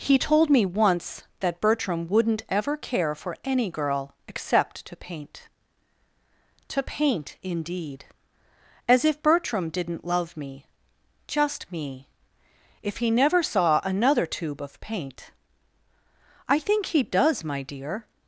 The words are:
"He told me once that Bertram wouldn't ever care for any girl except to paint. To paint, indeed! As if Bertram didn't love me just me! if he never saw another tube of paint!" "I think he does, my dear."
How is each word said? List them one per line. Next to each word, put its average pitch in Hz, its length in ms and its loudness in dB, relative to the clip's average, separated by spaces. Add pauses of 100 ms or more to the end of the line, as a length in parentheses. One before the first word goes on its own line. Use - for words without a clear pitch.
"He 269 140 4
told 302 320 4
me 254 160 6
once 185 560 0 (200)
that 175 200 -2
Bertram 196 460 0
wouldn't 214 420 2
ever 214 260 0
care 175 380 -2
for 165 320 -8
any 254 240 0
girl 139 460 -4 (120)
except - 600 0
to - 80 -14
paint. - 520 -12 (1200)
To - 120 -2
paint, 262 640 -2
indeed! 170 640 -6 (800)
As 247 160 6
if 311 180 2
Bertram 302 480 2
didn't 170 380 -4
love 175 300 -2
me 139 300 -10 (600)
just - 460 -2
me! 139 340 -6 (760)
if - 180 -6
he 233 120 0
never 294 320 4
saw 170 400 2
another 220 420 2
tube 151 380 -6
of - 160 -14
paint!" 165 540 -8 (1120)
"I 302 140 2
think 415 260 0
he 285 160 2
does, 233 400 0
my 143 200 -6
dear." 143 440 -8 (220)